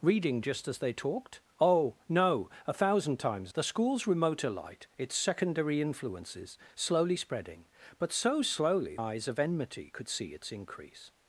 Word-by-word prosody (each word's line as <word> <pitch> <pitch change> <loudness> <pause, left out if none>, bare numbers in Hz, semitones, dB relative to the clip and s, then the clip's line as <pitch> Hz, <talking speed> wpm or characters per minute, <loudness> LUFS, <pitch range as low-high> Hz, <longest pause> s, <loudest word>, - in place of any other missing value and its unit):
Reading 165 - +3
just 140 +6 -3
as 135 - -4
they 125 -3 -1
talked? 250 - -5 0.2
Oh, 175 -2 +5
no, 180 +1 +4 0.2
a - - -1
thousand 195 -9 +2
times! 100 -9 -3
The - - 0
school's 240 0 +1
remoter 165 -4 +2
light, - - -10
its - - -5
secondary 160 -5 +1
influences, 130 -11 -6 0.2
slowly 175 +1 +2
spreading, 85 - -7 0.3
but 170 - -2
so 270 +5 +3
slowly 185 - +1
eyes 110 +1 -4
of 130 - -4
enmity 145 -3 -2
could - - -11
see - - -4
its - - -10
increase. 100 -4 -13
155 Hz, 155 wpm, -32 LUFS, 125-185 Hz, 0.3 s, Oh